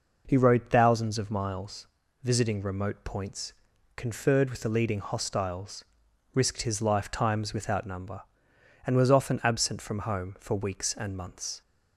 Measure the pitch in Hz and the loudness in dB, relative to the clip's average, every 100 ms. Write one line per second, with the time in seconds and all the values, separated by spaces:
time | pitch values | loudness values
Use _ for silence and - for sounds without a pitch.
0 | _ _ - 135 123 120 - 123 117 113 | _ _ 0 4 6 4 4 6 6 4
1 | 113 107 104 104 98 92 101 - - _ | 0 -4 -4 -2 -2 -4 -8 -14 -18 _
2 | _ _ 123 123 113 101 98 95 101 - | _ _ 0 2 2 0 -4 -2 -4 -4
3 | - 101 98 - - - _ _ _ - | -8 -6 -6 -8 -12 -14 _ _ _ -8
4 | 120 104 - 135 135 120 113 110 113 104 | -6 0 2 4 2 -2 -2 0 0 -2
5 | - 120 - 107 92 90 98 - - _ | -4 -6 -2 -2 -2 -6 -10 -14 -18 _
6 | _ _ _ 135 123 - 123 104 110 104 | _ _ _ 0 0 -2 -6 0 2 0
7 | - - 113 107 104 110 - 98 98 92 | -2 -2 0 0 -2 -6 -2 -4 -4 -10
8 | 92 98 - _ _ _ _ _ - 127 | -10 -14 -16 _ _ _ _ _ 0 4
9 | 127 135 - 131 120 117 - 107 - 107 | 6 6 4 0 0 2 -2 -4 -6 -6
10 | 117 98 92 101 - 104 101 92 - - | -4 -4 -6 -12 -4 -2 -2 -4 -6 -4
11 | 104 95 87 - - - _ _ _ | -6 -6 -10 -10 -10 -10 _ _ _